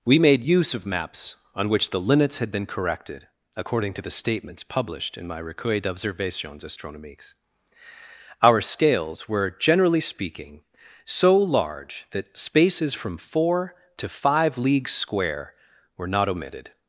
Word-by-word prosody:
We 130 +5 +7
made 145 -6 +6
use 170 +4 +3
of 120 -7 -7
maps 90 -5 -4 0.2
on 100 +2 -2
which 105 -1 +2
the 95 - -2
limits 145 +8 +3
had 115 -4 -5
been 100 -1 -3
corrected - - -6 0.3
according 105 -5 -3
to - - -8
the - - -9
statements - - -4
published - - -5
in 85 - -11
my 80 -2 -8
Recueil 95 +7 -4
d'Observations 90 -6 -5
Astronomiques. 75 -1 -10 1.1
Our 115 -2 +8
scales 95 - +1
were, 100 -3 -1
generally 165 - +4
speaking, 80 - -6 0.4
so 185 +1 +6
large 195 -7 0
that - - -8
spaces 160 -2 +3
from 85 - -6
four 175 - -1 0.2
to - - -3
five 150 -1 +1
leagues 135 +2 +1
square - - -2 0.4
were 90 - -7
not 100 +1 +1
omitted. 90 -4 -8
110 Hz, 140 wpm, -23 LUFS, 90-155 Hz, 1.1 s, Our